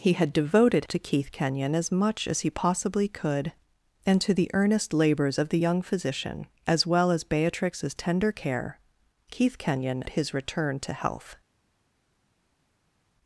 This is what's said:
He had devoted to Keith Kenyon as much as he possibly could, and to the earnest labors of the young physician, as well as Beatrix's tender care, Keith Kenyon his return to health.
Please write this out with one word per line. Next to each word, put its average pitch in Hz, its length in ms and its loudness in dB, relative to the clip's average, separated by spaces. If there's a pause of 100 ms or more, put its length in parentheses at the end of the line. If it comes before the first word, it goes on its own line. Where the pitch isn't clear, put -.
He 180 120 4
had 160 200 2
devoted 170 540 4
to - 100 -6
Keith - 340 -2
Kenyon 139 440 -2
as 165 160 0
much 202 360 0
as - 140 -2
he 156 80 -2
possibly 185 580 0
could, 147 460 -4 (540)
and 190 160 4
to 208 100 0
the 180 220 2
earnest 202 360 2
labors 147 460 4
of 151 120 0
the 170 100 0
young 170 240 2
physician, - 680 -6 (180)
as 160 200 2
well 175 260 4
as 165 140 0
Beatrix's 160 680 -2
tender 185 380 0
care, - 480 -6 (500)
Keith 247 280 0
Kenyon 131 520 -2
his - 240 -4
return 139 460 -4
to - 140 -8
health. - 420 -8 (1900)